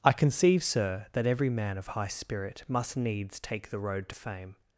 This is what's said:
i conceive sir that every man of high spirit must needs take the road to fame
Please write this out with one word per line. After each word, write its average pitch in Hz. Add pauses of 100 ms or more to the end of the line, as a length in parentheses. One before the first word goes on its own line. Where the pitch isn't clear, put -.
i 139
conceive 180
sir 95
that 120
every 127
man 104
of 95
high 104
spirit -
must 123
needs 104
take -
the 107
road 98
to -
fame 92 (220)